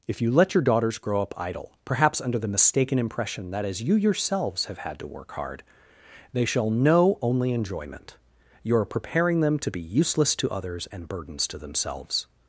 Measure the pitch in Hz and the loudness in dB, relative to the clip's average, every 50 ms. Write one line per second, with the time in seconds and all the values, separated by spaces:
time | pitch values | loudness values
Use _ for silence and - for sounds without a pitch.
0 | _ - - - 120 113 123 151 185 - - 190 143 123 113 117 113 113 110 - | _ -6 -2 0 0 4 6 4 4 4 4 2 4 4 2 4 2 0 -2 -4
1 | - 107 104 101 101 - - - 90 90 87 - - - _ _ _ - 127 120 | -4 -2 0 0 0 -2 -6 -8 -6 -6 -6 -8 -10 -12 _ _ _ -4 2 4
2 | 156 151 147 - 120 123 120 113 107 101 101 95 - - - 139 131 131 135 127 | 4 4 4 2 -2 -2 -2 -2 -2 0 2 4 4 4 4 2 2 2 2 0
3 | 117 110 - - 107 - - - 95 90 92 104 104 101 92 87 113 139 208 220 | 0 -2 -2 -4 -4 -4 -6 -8 -8 -6 -4 -4 -4 -4 -4 -2 0 2 2 4
4 | 196 214 196 - - - 196 196 156 101 87 - - - 95 - - 82 76 - | 4 2 2 2 -2 -2 -2 -2 -2 -2 -2 -4 -6 -4 -6 -8 -8 -8 -8 -8
5 | - 73 73 73 67 - - - 71 67 67 - - _ - - _ _ _ _ | -10 -10 -10 -12 -14 -10 -8 -8 -8 -8 -8 -12 -14 _ -20 -20 _ _ _ _
6 | - - - - - - - 123 120 - - 127 107 110 110 117 131 147 165 175 | -20 -20 -20 -20 -20 -6 -2 -2 0 0 0 0 0 2 2 4 4 6 6 6
7 | 175 190 - - - 120 127 127 123 127 123 120 110 95 98 80 73 71 69 - | 6 4 2 0 0 0 0 0 0 0 -2 -2 -2 -4 -6 -8 -8 -10 -12 -14
8 | - - - _ _ _ _ _ _ _ _ - _ 113 117 113 104 - - 113 | -16 -18 -20 _ _ _ _ _ _ _ _ -10 _ 2 2 2 2 0 -2 -4
9 | - - - 165 170 175 170 165 156 151 151 143 - - - 87 85 82 95 131 | -4 0 0 2 2 2 2 2 4 2 2 0 -2 -4 -4 -6 -8 0 2 2
10 | 170 - - 156 147 - - - - - 98 98 90 90 87 87 - - - 95 | 2 4 2 2 2 2 2 0 -2 -2 -2 -4 -6 -6 -6 -8 -8 -8 -10 -10
11 | 82 80 - 87 76 73 76 71 - - - 76 73 71 73 - - - 67 69 | -8 -8 -8 -8 -8 -10 -6 -6 -6 -6 -6 -10 -10 -6 -6 -4 -4 -4 -6 -8
12 | - - - - - _ _ _ _ | -8 -4 -6 -6 -6 _ _ _ _